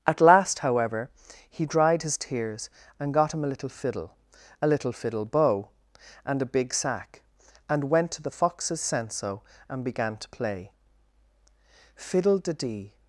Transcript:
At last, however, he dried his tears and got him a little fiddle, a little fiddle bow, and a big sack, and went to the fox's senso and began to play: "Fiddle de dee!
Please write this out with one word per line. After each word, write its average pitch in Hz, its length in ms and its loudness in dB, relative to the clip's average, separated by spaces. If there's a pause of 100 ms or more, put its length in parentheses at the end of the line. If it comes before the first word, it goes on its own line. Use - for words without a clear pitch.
At 160 140 2
last, 180 380 8
however, 117 500 -2 (400)
he - 160 -4
dried 160 360 2
his 156 160 -4
tears 110 520 -8 (300)
and 143 140 -4
got 151 200 2
him 156 100 -4
a 143 40 -2
little 135 220 -6
fiddle, 101 460 -6 (460)
a 156 60 2
little 143 240 0
fiddle 110 340 -6
bow, 117 440 2 (560)
and 139 160 -2
a 127 100 -4
big 127 220 -2
sack, - 480 -6 (480)
and 143 200 -2
went 165 220 2
to - 100 -12
the 160 100 -6
fox's - 500 -2
senso 107 600 -6 (280)
and 131 140 -8
began 113 340 -4
to - 100 -12
play: 101 440 -6 (1300)
"Fiddle 196 400 2
de 175 160 -2
dee! 107 420 -6 (120)